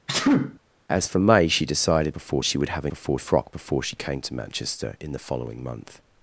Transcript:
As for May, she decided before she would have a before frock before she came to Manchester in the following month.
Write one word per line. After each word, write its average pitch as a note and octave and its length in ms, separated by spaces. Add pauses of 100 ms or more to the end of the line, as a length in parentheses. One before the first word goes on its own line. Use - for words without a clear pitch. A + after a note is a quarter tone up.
(880)
As - 160
for - 140
May, G2 300
she D#2 160
decided D2+ 500
before - 320
she - 120
would C#2 120
have D2+ 160
a D2 60
before D2 300
frock - 340
before - 300
she - 160
came C#2 260
to - 120
Manchester - 680
in D2+ 120
the B1+ 120
following A#1+ 380
month. A#1 380 (220)